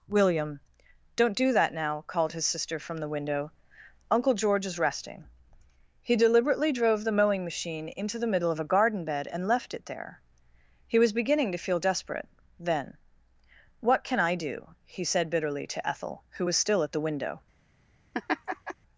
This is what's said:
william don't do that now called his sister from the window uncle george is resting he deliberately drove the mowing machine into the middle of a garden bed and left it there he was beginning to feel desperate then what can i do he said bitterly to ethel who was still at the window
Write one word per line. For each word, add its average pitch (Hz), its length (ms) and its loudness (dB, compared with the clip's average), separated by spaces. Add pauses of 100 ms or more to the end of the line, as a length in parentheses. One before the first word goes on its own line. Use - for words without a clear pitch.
william 165 520 2 (560)
don't 240 220 2
do 262 160 4
that 180 220 4
now 151 260 -2
called 160 320 0
his 160 140 -4
sister 160 320 -4
from 160 180 -8
the 156 120 -4
window 147 420 -2 (580)
uncle 247 240 2
george 202 320 2
is 175 140 -6
resting - 440 -2 (760)
he 240 140 2
deliberately 233 560 4
drove 226 320 2
the 220 80 0
mowing 202 320 4
machine 160 460 -6
into 208 280 -6
the 226 80 -2
middle 180 240 2
of 156 100 0
a 156 60 -2
garden 196 400 2
bed 147 220 -2
and 180 200 -4
left 240 280 0
it - 100 -12
there - 340 -10 (680)
he 226 100 0
was 226 160 4
beginning 240 380 0
to 175 80 -4
feel 180 180 -2
desperate - 500 -2 (320)
then 165 380 -4 (800)
what 240 240 2
can 247 160 -2
i 175 140 2
do 160 400 -8 (120)
he - 180 -10
said 170 260 0
bitterly 147 380 -2
to - 200 -6
ethel - 440 -6
who 180 160 -4
was 175 120 0
still 196 280 2
at 147 80 -8
the 151 100 -2
window 131 380 -4 (1600)